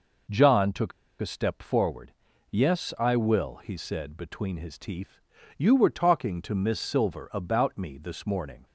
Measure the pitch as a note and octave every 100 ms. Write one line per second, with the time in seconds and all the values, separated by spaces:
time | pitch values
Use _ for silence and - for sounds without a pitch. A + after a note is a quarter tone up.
0 | _ _ - G#2 C#3 A2+ G2 - A2 -
1 | _ _ G#2 - G2+ - - A#2+ F#2 B1
2 | A#1+ _ _ _ _ G2+ C#3+ F3+ - -
3 | A#2+ B2 A2 G#2+ C#2+ - - F#2 - F2
4 | D2+ D2+ E2+ - F#2+ E2+ D#2+ - - F2+
5 | G2 _ _ _ - - D#3+ C4 G3+ -
6 | F3 E3 A2+ F2 - G2 G2+ A2 - C#3
7 | G#2+ D2 C2+ G#2 F2 A2+ C3+ - E2+ C#2
8 | E2 E2 - F#2+ D2 B1 -